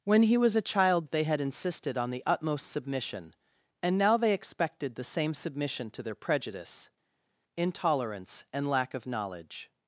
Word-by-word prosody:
When 215 +2 +7
he 230 +2 +6
was 235 -2 +5
a 220 - +4
child 185 -5 +3
they 155 -1 +2
had 155 -1 +1
insisted 145 +5 -4
on 120 -1 -1
the 125 0 -5
utmost 150 -2 0
submission, 125 - -5 0.5
and 180 +2 +3
now 210 +3 +6
they 225 -3 +4
expected 165 -8 -3
the 125 - -6
same 155 +3 -2
submission 140 -6 -4
to - - -9
their 110 -2 -6
prejudice, - - -4 0.7
intolerance, 145 - -1
and 140 +1 -2
lack 130 -1 +1
of 130 - -6
knowledge. 100 -9 -7
145 Hz, 165 wpm, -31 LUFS, 125-180 Hz, 0.7 s, When